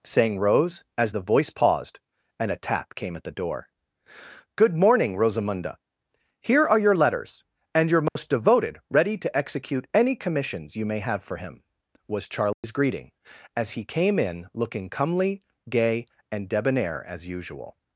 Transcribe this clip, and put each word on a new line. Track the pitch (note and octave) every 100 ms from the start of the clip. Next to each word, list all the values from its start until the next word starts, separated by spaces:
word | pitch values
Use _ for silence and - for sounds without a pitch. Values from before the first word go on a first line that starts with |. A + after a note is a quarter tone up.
sang | - - A2+ G2
Rose | G2+ A#2 F3 - _ -
as | A#2
the | G#2 F#2+
voice | A#2+ D#3
paused | - A2+ D#2 B1 - _ _ _ _
and | A2
a | F2+
tap | - G2 -
came | - F#2+ E2
at |
the | F2 D#2+
door. | F2 C2+ - _ _ _ _ - - - _
"Good | - A3
morning, | E3 G3 A#3+ B2 F#2+
Rosamunda, | A2+ G#2 G#2 F#2+ D#2+ - _ _ _ _ _ _
here | - C#4 D4+
are | A3
your | G#3
letters, | F#3 C#3 E2+ - - _ _ _
and | D#3+ D#3+
your | E3
most | D3 - -
devoted | B2+ A#2 A#3+ G2+ D#2 _
ready | C#3+ F3+ G#3+
to | E3 D3
execute | C#3+ C#3+ - C3+ C3
any | G3+ B3
commissions | C4 F#3 D3+ C3+ F2+ D2 A2
you |
may | G#2+ G#2+
have | G2+ G2+
for | - F2+
him," | F2+ C2+ _ _ _ _ -
was | G#2 -
Charlie's | - G#2 G#2+ A2
greeting | C3 C#3 E2+ B1+ _ _ - - -
as | A2+
he | -
came | G#2 D#3+ F#3+ G3
in | G2+ E2+ F2
looking | A2+ A2+ A2 F#2+
comely, | - D3 F3+ F#3+ G3 _ _ -
gay, | A#2 A2+ A2+ - _ _
and | G#2+ F#2+
debonair | G#2+ B2 C3 F2+ D#2+
as | - E2+ F2
usual. | F2+ F2 C#2+ - _ _